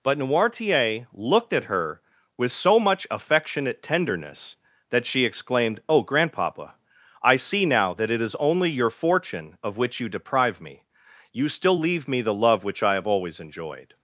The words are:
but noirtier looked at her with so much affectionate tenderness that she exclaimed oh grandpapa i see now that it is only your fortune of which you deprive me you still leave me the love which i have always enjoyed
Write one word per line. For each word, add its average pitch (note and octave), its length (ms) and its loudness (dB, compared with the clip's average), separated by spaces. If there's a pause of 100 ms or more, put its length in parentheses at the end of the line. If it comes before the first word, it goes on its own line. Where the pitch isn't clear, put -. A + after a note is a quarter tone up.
but C#3 140 2
noirtier C#3+ 960 0
looked C#3 400 0
at B2 120 0
her F2 360 -2 (360)
with B2 140 0
so G#3 280 4
much G3 320 0
affectionate C#3+ 720 -2
tenderness G#2 720 -4 (340)
that - 160 0
she C3 200 0
exclaimed A#2 640 -2
oh D#3 140 6
grandpapa G2+ 720 -2 (480)
i B2+ 140 6
see G3 320 -2
now G#2 260 4
that A2 180 -2
it A#2 100 0
is A2+ 140 -2
only E3+ 360 0
your B2 180 0
fortune G#2+ 720 -2
of G2+ 160 -6
which B2 220 -2
you A#2 100 -6
deprive A2+ 500 -2
me D2+ 220 -18 (500)
you C3 180 -2
still F#3 300 0
leave D#3+ 300 -2
me B2+ 140 -2
the G#2+ 120 0
love G#2+ 300 4
which G2 180 -4
i G2+ 120 2
have F#2+ 140 -2
always F2+ 340 -2
enjoyed D2+ 600 -12